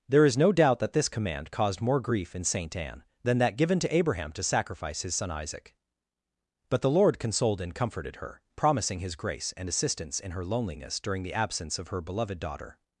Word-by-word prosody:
There 150 +2 +9
is 135 -4 +4
no 170 +8 +7
doubt 160 - +6
that 110 -1 -2
this 155 - +4
command 80 -9 -5
caused 105 -4 -1
more 130 +5 +3
grief 110 -8 -3
in 90 - -6
saint 85 0 -1
Anne, 65 -7 -8 0.2
than 120 0 +3
that 120 -4 +3
given 170 - +3
to 160 -1 0
Abraham 150 - +1
to - - -8
sacrifice - - -1
his 90 -3 -2
son 90 - -1
Isaac. 75 -3 -8 0.9
But - - +1
the 135 - +3
Lord 190 +8 +5
consoled 110 -2 +1
and 85 -2 -8
comforted - - -5
Her, - - -12
promising 135 -11 +2
his 90 -1 -6
grace - - -4
and 95 -1 -8
assistance 85 - 0
in 100 - -11
her 90 0 -7
loneliness 95 - -4
during 95 -1 -4
the 90 - -7
absence 100 -8 -2
of 90 -3 -11
her 90 - -4
beloved 100 +2 -5
Daughter. - - -9
100 Hz, 210 wpm, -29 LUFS, 90-130 Hz, 0.9 s, There